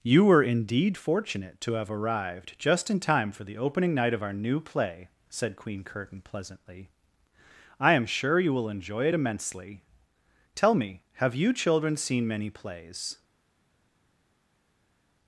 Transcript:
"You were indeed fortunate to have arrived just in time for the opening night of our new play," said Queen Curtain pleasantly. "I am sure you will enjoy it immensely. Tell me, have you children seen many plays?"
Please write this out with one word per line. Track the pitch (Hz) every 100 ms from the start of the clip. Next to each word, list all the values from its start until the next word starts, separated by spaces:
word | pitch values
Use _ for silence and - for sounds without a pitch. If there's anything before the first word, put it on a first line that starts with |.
"You | 120 143
were | 208 165
indeed | 120 117 107 120 202 175
fortunate | - 180 214 98 95 -
to | -
have | 113 104
arrived | 104 110 110 92 90 - -
just | 143 175 -
in | 196
time | - 147 107
for | -
the | 101 107
opening | 139 160 180
night | 143 120
of | 113
our | 101
new | 101 110 147
play," | 160 151 104 85 90 _ _
said | - 113
Queen | 98 113 98
Curtain | 92 104 98 95
pleasantly. | - 104 92 95 - 90 95 _ _ _ _ _ - - - -
"I | 143
am | 156 107
sure | - 135 170
you | 180
will | 131 110
enjoy | 104 92 107 147
it |
immensely. | 170 127 104 - 95 92 101 _ _ _ _ _ _ _ -
Tell | 208
me, | 214 104 92 _ -
have | 131 123
you | 208
children | 254 175 160 156 151
seen | - 127 113
many | 107 104
plays?" | - 104 87 82 90 - - _ _ _ _ _ _ _ _ _ _ _ _ _ _ _ _ _ _ _ _